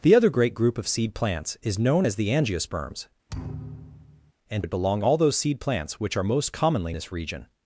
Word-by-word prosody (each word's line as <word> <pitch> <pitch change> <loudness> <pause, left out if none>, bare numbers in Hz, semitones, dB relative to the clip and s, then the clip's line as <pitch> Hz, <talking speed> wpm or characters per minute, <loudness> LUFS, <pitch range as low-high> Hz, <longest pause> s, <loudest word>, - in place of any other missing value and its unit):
The - - +9
other 230 -3 +7
great 120 -1 +2
group 120 +1 +1
of - - -7
seed 115 -2 0
plants 95 -9 -3
is 110 -4 -3
known 135 - +3
as 105 - +1
the 105 -1 -2
Angiosperms, 110 - -2 1.4
and 105 -1 -3
it - - -7
belong 95 +2 -1
all 150 - +5
those 155 -4 +4
seed 145 -3 0
plants 135 -3 -4
which 105 -3 -3
are 95 - 0
most 125 +9 0
commonly 120 - 0
this 80 +4 -9
region. 85 -4 -8
115 Hz, 195 wpm, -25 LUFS, 95-140 Hz, 1.4 s, The